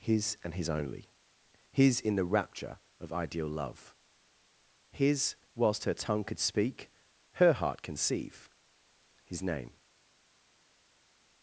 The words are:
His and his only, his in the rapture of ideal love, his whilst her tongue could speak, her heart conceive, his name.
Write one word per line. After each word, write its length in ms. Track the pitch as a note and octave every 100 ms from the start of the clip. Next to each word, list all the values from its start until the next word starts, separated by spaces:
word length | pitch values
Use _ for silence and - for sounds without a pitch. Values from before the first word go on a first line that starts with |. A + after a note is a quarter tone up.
His 340 | - A2 G#2 -
and 120 | E2+
his 120 | E2+ D#2+
only, 440 | D2+ C#2+ G1+ - _ _ _ _ _ _
his 300 | - C3+ A#2+
in 140 | G#2+
the 100 | G2+
rapture 540 | F2+ G2+ - - A1 - _ _
of 140 | D#2+
ideal 320 | E2+ E2 E2
love, 500 | D#2 D2+ C2 A1+ - - _ _ _ _ _ _ _ _ _
his 460 | - C#3 C#3+ - - _
whilst 300 | - A2+ G#2
her 100 | -
tongue 300 | F2 - G#2+
could 160 | G2 E2+
speak, 500 | - - A#2 - - _ _ _ _
her 200 | - F3+
heart 300 | A2 D#2 -
conceive, 680 | - D2+ - F#2+ A1 - - _ _ _ _ _ _ _
his 200 | _ E2+
name. 300 | F#2 D2+ A#1 - _ _ _ _ _ _ _ _ _ _ _ _ _ _ _ _